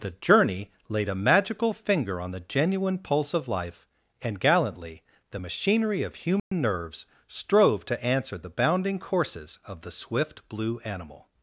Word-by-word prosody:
The -, -, -6 dB
journey 100 Hz, +2 st, +4 dB, 0.2 s
laid 105 Hz, -2 st, -1 dB
a 100 Hz, -, -2 dB
magical 200 Hz, -, +3 dB
finger 170 Hz, -, -1 dB
on 90 Hz, +1 st, -7 dB
the 95 Hz, -, -8 dB
genuine 185 Hz, -, 0 dB
pulse 145 Hz, -3 st, -1 dB
of 160 Hz, -6 st, -1 dB
life 90 Hz, -5 st, -5 dB, 0.3 s
and 110 Hz, -5 st, -5 dB
gallantly 85 Hz, -3 st, +1 dB, 0.3 s
the 100 Hz, -, -8 dB
machinery 200 Hz, -, 0 dB
of -, -, -7 dB
human 185 Hz, -1 st, -2 dB
nerves 85 Hz, -, -3 dB, 0.2 s
strove 210 Hz, +1 st, +4 dB
to 120 Hz, -1 st, -3 dB
answer 125 Hz, +2 st, -1 dB
the 90 Hz, -, -13 dB
bounding 185 Hz, -, +1 dB
courses 155 Hz, -, -3 dB
of 95 Hz, -5 st, -12 dB
the -, -, -11 dB
swift -, -, -3 dB
blue 110 Hz, +2 st, -4 dB
animal. 90 Hz, -8 st, -10 dB
120 Hz, 160 wpm, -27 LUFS, -, 0.3 s, journey